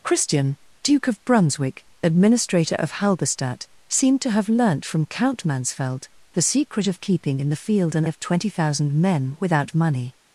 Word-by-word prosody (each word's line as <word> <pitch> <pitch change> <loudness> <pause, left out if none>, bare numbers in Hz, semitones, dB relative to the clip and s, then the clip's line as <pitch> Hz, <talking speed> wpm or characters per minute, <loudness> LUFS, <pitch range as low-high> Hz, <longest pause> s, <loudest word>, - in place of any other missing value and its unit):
Christian, 145 - +1 0.3
Duke 285 -1 +3
of 225 -5 -2
Brunswick, 150 - +1 0.2
administrator 180 -1 +3
of 160 -3 -3
Halberstadt, 150 -9 -1 0.2
seemed 270 -1 +3
to 260 - -1
have 215 0 0
learnt 225 - +2
from 160 -2 -2
Count 245 - -2
Mansfeld 130 -2 -4 0.2
the 175 - 0
secret 220 - +1
of 185 -2 -3
keeping 155 -8 -1
in 140 +1 -2
the 150 -1 -3
field 190 -7 0
an 160 -1 +1
of 160 -2 -5
twenty 175 +4 -1
thousand 150 -5 -1
men 150 -5 0
without 160 -7 0
money. 140 -6 -1
165 Hz, 160 wpm, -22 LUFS, 145-210 Hz, 0.3 s, Duke